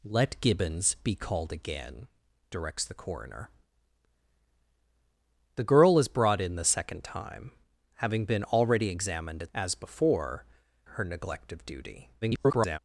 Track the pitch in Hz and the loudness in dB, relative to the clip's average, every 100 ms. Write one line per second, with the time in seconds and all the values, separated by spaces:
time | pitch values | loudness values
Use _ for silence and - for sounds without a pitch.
0 | 104 113 135 - 123 98 87 80 98 - | -2 0 0 0 0 2 -2 0 -2 -2
1 | - 98 - 90 80 82 - 71 62 62 | -4 -4 -4 -4 -4 -8 -8 -8 -10 -14
2 | 127 _ _ _ _ 90 80 - - - | -18 _ _ _ _ -8 -6 -6 -10 -8
3 | - 76 62 53 - _ _ _ _ _ | -8 -8 -10 -14 -16 _ _ _ _ _
4 | _ _ _ _ _ _ _ _ _ _ | _ _ _ _ _ _ _ _ _ _
5 | _ _ _ _ _ - 113 139 180 165 | _ _ _ _ _ -6 6 8 10 8
6 | 131 127 110 101 90 87 82 - - 87 | 4 4 4 4 0 0 0 0 -2 -10
7 | - - - - 131 _ _ _ _ - | -10 -10 -10 -12 -16 _ _ _ _ -4
8 | 117 110 104 107 - 113 120 117 107 87 | -2 0 0 -2 2 2 4 4 2 -2
9 | 95 82 80 80 82 - 92 - - - | -4 -4 -6 -10 -8 -6 -6 -6 -10 0
10 | 160 101 67 64 - _ _ _ - - | 2 2 -2 -8 -14 _ _ _ -14 -8
11 | 92 85 95 78 - 82 - 67 - 50 | -6 -6 -8 -10 -12 -16 -12 -14 -14 -18
12 | - _ 113 120 135 127 104 76 | -20 _ -2 2 2 2 0 0